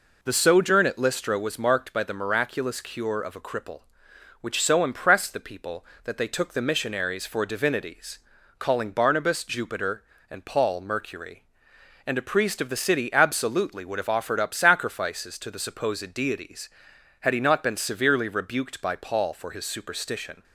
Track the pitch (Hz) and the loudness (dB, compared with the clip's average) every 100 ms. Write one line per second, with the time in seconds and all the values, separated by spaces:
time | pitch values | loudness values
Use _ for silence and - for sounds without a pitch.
0 | _ _ - 120 165 180 185 190 160 - | _ _ -2 4 6 6 6 4 4 2
1 | 131 - - 104 107 110 117 127 - 113 | 0 0 -2 0 -2 0 2 2 0 -4
2 | 107 98 98 110 123 - 127 - - - | -4 -4 0 0 0 -2 -4 -6 -10 -6
3 | 110 107 92 95 - 110 - 76 _ _ | -4 -4 -6 -10 -8 -8 -8 -16 _ _
4 | - - - - 120 - - 160 156 - | -20 -20 -20 -12 -6 0 4 4 4 2
5 | 180 190 - 104 - 98 87 85 - - | 6 6 4 -8 -12 -12 -10 -10 -12 -12
6 | - - 113 - 175 127 123 156 117 104 | -8 -4 -2 -2 -2 -2 0 0 -2 -2
7 | 90 92 - 117 104 107 147 120 90 - | -2 -4 -4 -2 -2 0 0 0 -4 -14
8 | - - _ _ _ _ - 123 107 98 | -16 -16 _ _ _ _ 0 2 2 4
9 | 120 156 160 160 - 123 113 104 98 107 | 4 4 0 -2 -4 -6 -4 -4 -4 -4
10 | _ _ _ 95 - 143 120 90 95 107 | _ _ _ -16 -2 2 2 0 -4 -4
11 | - 85 87 85 _ _ _ - - - | -4 -14 -14 -16 _ _ _ -20 -20 -12
12 | - 131 - 196 214 - 131 127 - 165 | -4 -4 0 2 2 -2 -4 -2 0 0
13 | 120 131 156 - 117 135 202 98 90 98 | 2 4 4 4 0 0 -2 -6 -8 -6
14 | 98 110 - 107 107 - 175 175 117 - | -2 -2 0 -2 -2 4 6 6 0 -4
15 | 90 87 90 - 117 101 - - 113 101 | -4 -4 -10 -10 -12 -8 -8 -4 -4 -4
16 | 98 107 135 104 85 - - - - - | -6 -4 -2 -4 -8 -14 -16 -18 -20 -20
17 | _ _ 131 123 135 151 123 107 - 104 | _ _ 0 2 4 4 2 -2 -4 2
18 | 131 135 113 101 95 123 131 - 92 90 | 4 4 2 -2 -2 -4 -4 -4 -4 -4
19 | - 113 92 78 87 95 - - - - | -2 0 0 -4 -10 -8 -8 -8 -8 -8
20 | - 117 - 85 _ | -6 -6 -8 -14 _